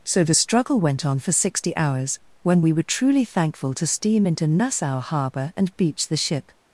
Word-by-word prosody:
So 190 -3 +2
the 160 -1 +3
struggle 245 - +3
went 145 -5 0
on 135 -2 -1
for 180 - -4
sixty 175 0 +1
hours, 135 -3 -2 0.2
when 175 -1 +3
we 160 0 +4
were 165 +1 0
truly 270 -1 +2
thankful 155 -9 -3
to 165 - -4
steam 215 +7 +2
into 160 -2 -1
Nassau 160 - 0
harbour 135 +1 -4
and 190 -1 -1
beach 165 -7 -1
the 155 - -2
ship. 145 -2 -2
160 Hz, 195 wpm, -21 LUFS, 140-195 Hz, 0.2 s, we